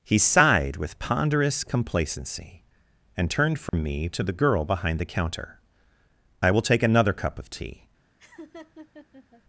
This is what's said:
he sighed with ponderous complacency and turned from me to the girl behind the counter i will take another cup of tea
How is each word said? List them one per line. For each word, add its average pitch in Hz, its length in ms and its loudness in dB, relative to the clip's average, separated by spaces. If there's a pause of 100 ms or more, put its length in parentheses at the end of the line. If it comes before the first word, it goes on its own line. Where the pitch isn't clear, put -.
he 107 140 4
sighed 104 600 4
with 80 220 -8
ponderous 143 640 0
complacency 85 1000 -4 (520)
and 87 160 0
turned 151 300 0
from 80 240 -2
me 76 260 -4
to - 140 -6
the 92 80 -2
girl 104 340 0
behind 85 340 -2
the 87 60 -2
counter - 540 -6 (800)
i 92 100 4
will 107 100 4
take 117 220 2
another 113 280 4
cup - 260 -4
of - 120 -14
tea - 380 -12 (1600)